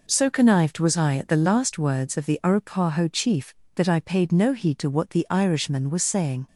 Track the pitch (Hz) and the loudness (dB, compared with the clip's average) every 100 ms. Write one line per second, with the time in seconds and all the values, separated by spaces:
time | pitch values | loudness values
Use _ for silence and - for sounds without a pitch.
0 | - - 269 - 240 190 156 - 165 165 | -4 0 0 4 4 6 2 0 0 2
1 | 151 135 - 156 165 226 262 - 147 131 | 0 0 0 0 2 0 -2 -2 -2 -2
2 | 131 - 147 151 180 202 - 190 175 156 | -2 -6 -4 -2 0 0 -2 -4 -2 0
3 | 170 - 254 165 - - - - 180 165 | -2 -2 -2 -2 -4 -20 -12 -2 0 0
4 | - 185 170 175 233 254 170 139 151 143 | 0 -2 2 2 2 0 -2 -2 -2 -2
5 | - 170 - 180 196 151 - 139 139 175 | -2 -4 -2 0 0 -2 -2 -4 -2 -4
6 | - 202 156 127 131 | -2 -2 -2 -4 -8